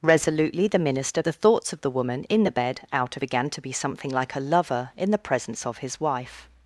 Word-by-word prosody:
Resolutely 160 Hz, +3 st, +4 dB
the 200 Hz, -2 st, +3 dB
minister 140 Hz, 0 st, 0 dB
the 165 Hz, -, +1 dB
thoughts 215 Hz, +3 st, +4 dB
of -, -, -12 dB
the 140 Hz, -, 0 dB
woman 125 Hz, 0 st, -2 dB
in 215 Hz, 0 st, +4 dB
the 195 Hz, -, +2 dB
bed 125 Hz, +1 st, -1 dB
out 125 Hz, +2 st, -1 dB
of 140 Hz, -, -6 dB
began 135 Hz, 0 st, -1 dB
to -, -, -7 dB
be 130 Hz, -, -9 dB
something 140 Hz, +1 st, -4 dB
like 130 Hz, +1 st, -1 dB
a 135 Hz, 0 st, -4 dB
lover 135 Hz, -6 st, +1 dB
in 185 Hz, +3 st, -1 dB
the 210 Hz, -, +4 dB
presence 120 Hz, -, -3 dB
of 120 Hz, -3 st, -5 dB
his 135 Hz, 0 st, -7 dB
wife. 125 Hz, -, -4 dB
140 Hz, 235 wpm, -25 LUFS, 125-165 Hz, -, Resolutely